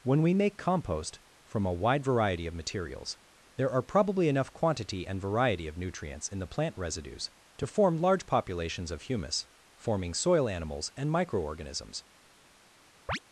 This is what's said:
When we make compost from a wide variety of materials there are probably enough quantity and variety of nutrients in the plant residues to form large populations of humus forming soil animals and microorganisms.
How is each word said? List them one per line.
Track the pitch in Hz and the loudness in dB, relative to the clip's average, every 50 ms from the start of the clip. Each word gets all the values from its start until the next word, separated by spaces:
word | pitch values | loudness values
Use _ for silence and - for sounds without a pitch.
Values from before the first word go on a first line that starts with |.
| - | 4
When | 127 135 156 160 | 4 4 6 6
we | 170 180 | 6 6
make | 196 202 208 - | 4 4 2 0
compost | - - 175 185 175 - - 82 78 - - - - - - - - - | 0 0 2 2 2 0 -2 -2 -2 -4 -6 -10 -14 -20 -20 -20 -20 -20
from | - - 113 98 | -4 -2 0 0
a | 92 90 | 0 0
wide | 85 92 117 131 147 135 | 2 2 2 2 2 2
variety | 135 127 117 107 101 92 85 85 | 2 4 4 4 2 2 0 -4
of | 82 82 | -6 -6
materials | 85 78 - - 104 87 69 67 - - - - - - - - - - - - | -6 -8 -6 -6 -6 -6 -6 -8 -10 -10 -12 -12 -12 -18 -20 -20 -20 -20 -12 -4
there | - 131 131 | -2 0 2
are | 123 131 - | 2 0 0
probably | - - 196 208 196 196 190 175 151 | 4 4 4 4 4 2 2 4 4
enough | 139 135 131 - | 4 2 0 -2
quantity | - - - 165 151 120 107 - 104 92 87 | -2 0 0 0 2 0 -4 -6 -4 -6 -4
and | - 98 95 | -4 -4 -4
variety | 92 98 104 113 131 127 101 82 82 | -2 0 2 2 4 2 2 0 -4
of | 78 76 | -8 -6
nutrients | 87 90 92 85 - - 76 67 76 - | -6 -6 -6 -6 -8 -10 -10 -8 -8 -10
in | - 101 95 | -8 -6 -6
the | 92 | -6
plant | - - - 156 165 - | -4 -4 -4 -4 -4 -4
residues | 95 90 82 - 85 73 67 60 - - - - - - - - | -4 -6 -4 -4 -6 -10 -12 -10 -12 -12 -12 -14 -20 -20 -20 -6
to | - 147 | -6 -6
form | - - - 208 185 165 | -2 4 6 6 6 6
large | 156 170 185 190 185 - | 4 4 4 4 2 2
populations | - 143 120 - - 92 85 82 80 - - 90 80 | 2 2 2 2 0 -4 -2 -2 -4 -4 -6 -6 -6
of | 82 76 | -6 -8
humus | - - 131 107 73 - - - - - - - - - - | -4 -4 -4 -4 -2 -4 -6 -6 -6 -8 -20 -20 -20 -20 -20
forming | - - 120 107 95 90 87 85 | -8 -2 -2 0 0 0 -2 -4
soil | - - 175 180 160 135 | 0 2 4 4 4 4
animals | 110 95 85 82 78 71 73 - - - | 2 -2 -4 -4 -6 -6 -6 -8 -8 -6
and | - 139 151 | -4 -2 0
microorganisms. | 160 170 185 - - 98 80 73 78 80 78 69 - - - 50 50 - - - - - - - - - - - - - - - - - - - _ - - - - - - - | 0 0 0 0 0 -2 -2 -2 -6 -8 -8 -8 -8 -10 -10 -10 -14 -14 -16 -16 -20 -20 -20 -20 -20 -20 -20 -20 -20 -20 -20 -20 -20 -20 -20 -20 _ -16 -8 -8 -8 -8 -8 -16